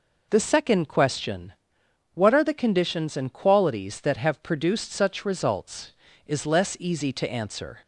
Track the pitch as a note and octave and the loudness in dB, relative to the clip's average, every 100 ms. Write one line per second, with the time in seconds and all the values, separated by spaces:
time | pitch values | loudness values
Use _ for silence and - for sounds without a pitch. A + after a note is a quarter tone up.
0 | _ _ _ G#3+ - D4+ - G3 D#3 - | _ _ _ 0 4 0 2 0 2 2
1 | C3+ - - F#2+ F2+ - _ _ _ _ | 2 0 -8 -8 -12 -20 _ _ _ _
2 | _ - G3+ C#4 D#4 D4+ A#3+ F3+ E3+ E3+ | _ 2 4 6 2 0 0 0 0 -4
3 | D#3 D3 C3 - F#3+ G3+ F3 A2 F#2+ - | -4 -4 -8 0 4 4 4 -2 -8 -4
4 | D3 B2+ D3+ C#3+ - D#3+ E3 G#3+ - - | -4 0 -2 -2 -6 -2 0 -2 -6 -2
5 | G3 - G#3 F3+ C#3 F#2+ - - - _ | -2 -2 -6 -2 -2 -2 -8 -16 -18 _
6 | _ _ - D3+ D3+ D#3+ G3 - F3 E3 | _ _ -6 -4 2 2 0 -4 -6 -2
7 | C#3+ - D3+ B2 G#2+ - C#2 - | -4 -4 -4 -4 -6 -8 -12 -14